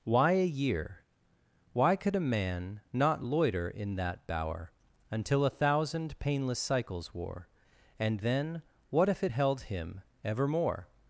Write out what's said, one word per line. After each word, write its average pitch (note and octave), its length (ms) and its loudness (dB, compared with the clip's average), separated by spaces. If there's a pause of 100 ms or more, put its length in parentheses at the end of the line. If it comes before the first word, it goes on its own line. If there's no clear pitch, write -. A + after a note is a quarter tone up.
Why B2+ 280 4
a F#3+ 140 4
year, C3+ 580 -2 (680)
Why D3 220 4
could G3 200 -2
a G3 40 2
man G2+ 640 -2 (100)
not C#3+ 320 2
loiter A#2+ 460 0
in G2+ 280 -6
that F2+ 280 -4
bower E2 460 -4 (400)
Until C#3 340 0
a C3+ 40 2
thousand D3+ 680 0
painless C#3 420 -2
cycles F#2+ 540 -2
wore, F2 340 -8 (500)
And A2 240 0
then C#3+ 420 -2 (280)
what E3+ 180 4
if G3 160 0
it F3+ 80 0
held C3+ 320 2
him F2+ 400 -6 (220)
evermore? B2+ 680 0 (200)